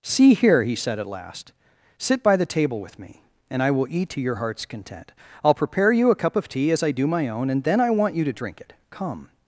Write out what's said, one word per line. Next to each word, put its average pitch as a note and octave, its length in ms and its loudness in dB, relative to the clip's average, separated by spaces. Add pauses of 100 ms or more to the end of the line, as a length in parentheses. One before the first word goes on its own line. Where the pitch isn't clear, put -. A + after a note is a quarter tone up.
"See C4+ 320 6
here," F3 300 4
he A#2 120 -2
said G#2+ 240 -6
at G2+ 80 -8
last, F2+ 440 -14 (460)
"sit - 260 -2
by G3+ 120 6
the F3+ 100 0
table C3+ 360 -2
with F#2 200 -16
me, G2 240 -20 (260)
and B2+ 140 -2
I C#3 80 2
will C3 180 0
eat F3 220 -4
to C#3+ 100 -8
your B2 140 -4
heart's A2+ 300 -8
content. G2 460 -16 (320)
I'll D3+ 120 6
prepare G3 360 0
you A#3 200 4
a G3+ 40 4
cup - 200 -2
of G#3 120 -2
tea C#3+ 240 -2
as D#3+ 120 0
I D#3 80 0
do C3 160 -2
my E3 200 -2
own, A#2 220 -4
and C3+ 140 -2
then F3+ 180 2
I A#3+ 100 0
want G#3 240 0
you E3 100 -2
to C3+ 80 -4
drink G#2 280 -12
it. - 120 -20 (180)
Come." G2 380 -10 (180)